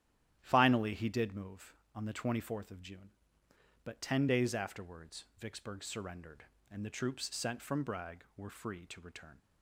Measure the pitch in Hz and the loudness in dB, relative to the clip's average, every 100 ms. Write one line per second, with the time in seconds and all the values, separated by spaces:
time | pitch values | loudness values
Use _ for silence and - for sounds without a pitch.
0 | _ _ _ _ - 131 127 120 107 101 | _ _ _ _ 6 8 10 8 4 0
1 | 113 120 110 98 95 95 - - _ 117 | 0 2 0 -2 -8 -12 -18 -20 _ -6
2 | 107 104 123 117 - 110 98 95 90 95 | -6 -2 0 0 0 -6 -6 -14 -14 -14
3 | 98 _ _ _ _ _ _ _ - - | -16 _ _ _ _ _ _ _ -12 -10
4 | - 135 139 123 123 110 98 - 90 85 | 0 4 6 6 6 2 -2 -6 -12 -12
5 | 80 - - - 110 - 113 98 - 110 | -12 -14 -16 -10 -10 -8 -8 -8 -6 -6
6 | 95 87 82 73 - _ _ 101 104 - | -6 -8 -12 -16 -20 _ _ -6 -6 0
7 | 127 131 - - 117 123 - 143 127 95 | -2 0 -6 -2 -2 -4 -2 -2 0 -2
8 | 85 87 - - 98 - 113 90 87 - | -4 -10 -16 -10 -10 -6 -6 -6 -10 -14
9 | 85 - 80 69 _ _ | -14 -14 -16 -20 _ _